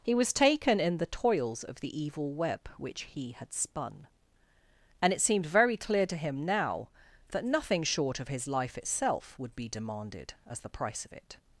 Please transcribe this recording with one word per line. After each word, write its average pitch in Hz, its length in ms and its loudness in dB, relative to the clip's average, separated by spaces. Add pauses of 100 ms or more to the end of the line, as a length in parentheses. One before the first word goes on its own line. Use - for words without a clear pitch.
He 233 120 2
was 240 180 4
taken 277 460 4
in 170 180 2
the 170 80 0
toils 139 580 0
of - 160 -14
the 147 220 -6
evil 147 320 -4
web 151 340 -2 (100)
which - 260 -10
he 123 300 -10
had - 200 -14
spun; 131 540 -6 (920)
and 185 140 4
it - 80 0
seemed 202 240 4
very 214 320 6
clear 202 300 2
to 180 100 -4
him 143 260 -4
now 151 460 -2 (400)
that 147 160 -2
nothing 247 380 0
short 139 360 0
of 131 80 -8
his 131 200 -4
life 131 320 -2
itself - 580 -2
would 127 180 -10
be 117 140 -8
demanded 107 640 -8 (140)
as - 140 -10
the - 120 -14
price - 320 -6
of - 80 -20
it. - 240 -18 (240)